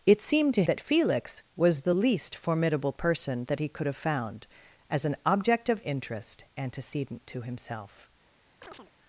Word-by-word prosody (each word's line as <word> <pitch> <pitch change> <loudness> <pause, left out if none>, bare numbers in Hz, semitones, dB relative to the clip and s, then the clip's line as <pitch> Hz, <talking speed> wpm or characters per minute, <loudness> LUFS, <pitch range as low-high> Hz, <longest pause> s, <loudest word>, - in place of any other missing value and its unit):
It 205 +1 +8
seemed 295 +3 +4
to 200 - +5
that 170 -1 +1
Felix 315 +2 +1
was 170 -4 +4
the 175 +4 +2
least 195 - +3
formidable 160 -4 0
person 135 -8 0
that 145 +1 -3
he 150 - -2
could 150 0 -5
have 140 - -3
found 140 -9 -4 0.4
as 150 - +1
an 145 -3 -1
object 230 +5 +3
of 225 -2 +1
interest 125 -7 -4
antecedent 135 -1 -6
to 125 - -4
himself. 115 -3 -10
150 Hz, 150 wpm, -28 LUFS, 135-195 Hz, 0.4 s, It